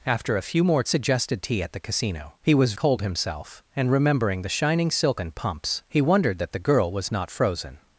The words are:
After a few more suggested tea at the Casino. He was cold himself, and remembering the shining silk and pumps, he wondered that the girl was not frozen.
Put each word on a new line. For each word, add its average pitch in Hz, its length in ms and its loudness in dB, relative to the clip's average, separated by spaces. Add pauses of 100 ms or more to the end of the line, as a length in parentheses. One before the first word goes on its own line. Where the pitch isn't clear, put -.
After 117 300 0
a 95 60 0
few 165 220 0
more 156 220 2
suggested 127 560 -2
tea 104 200 -2
at 85 100 -4
the 98 80 -8
Casino. 82 640 -6
He 156 120 4
was 127 200 4
cold 123 300 0
himself, 85 600 -6 (120)
and 131 160 0
remembering 127 520 2
the 95 60 -6
shining 165 440 0
silk - 280 0
and 82 160 -6
pumps, - 540 -6
he 151 120 2
wondered 139 380 2
that 87 140 -4
the 92 80 -6
girl 98 320 2
was 98 180 -4
not 95 200 -4
frozen. 85 480 -4 (200)